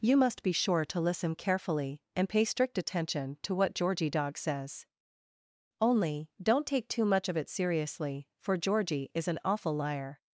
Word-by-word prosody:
You 255 +5 +6
must 255 -3 +4
be 185 - +1
sure 170 -1 +3
to 165 +4 -3
listen 170 -1 0
carefully 155 -7 -1
and 185 +1 +2
pay 215 +2 +4
strict 250 0 +1
attention 160 -6 -2
to 190 - -1
what 195 +1 +2
Georgie 175 -3 +1
Dog 145 -1 -1
says. 140 -2 -5 0.9
Only, 170 -10 +2
don't 230 +10 +4
take 265 -4 -1
too 230 -2 +1
much 195 -2 +3
of 175 - -1
it 155 - -2
seriously, 150 -5 -2
for 195 -3 -1
Georgie 170 -6 0
is 165 +2 -2
an 170 -2 0
awful 190 -6 0
liar." 145 -2 -4
175 Hz, 175 wpm, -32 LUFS, 150-200 Hz, 0.9 s, You